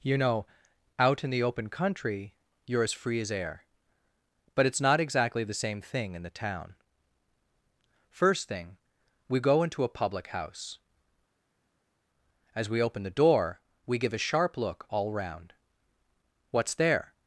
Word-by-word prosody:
You 135 0 +2
know, 120 -6 +2 0.5
out 130 +3 +5
in 145 - -2
the 125 -1 +1
open 120 -3 -2
country 110 - -3 0.3
you're 120 -2 +2
as 110 - 0
free 115 -1 -3
as 110 -1 -4
air; 95 -4 -5 0.9
but 135 - +6
it's 130 +1 +1
not 135 +3 +6
exactly 125 -7 +1
the 105 -1 -6
same 105 0 -3
thing 105 -3 -5
in 85 - -11
the 85 - -12
town. - - -6 1.4
First 185 0 +3
thing, 90 -1 -9 0.5
we 130 0 +2
go 140 +4 +5
into 165 -5 -1
a 120 - -3
public - - -3
house; - - -8 1.8
as 110 -1 -3
we 115 +1 +2
open 115 -4 -2
the 95 - -6
door 155 - +5 0.3
we 125 0 0
give 120 -2 -1
a - - -2
sharp 170 +9 +2
look 120 - -5
all 105 0 -2
round. 85 -4 -7 1.0
What's - - +1
there? - - +3
120 Hz, 155 wpm, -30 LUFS, 105-135 Hz, 1.8 s, but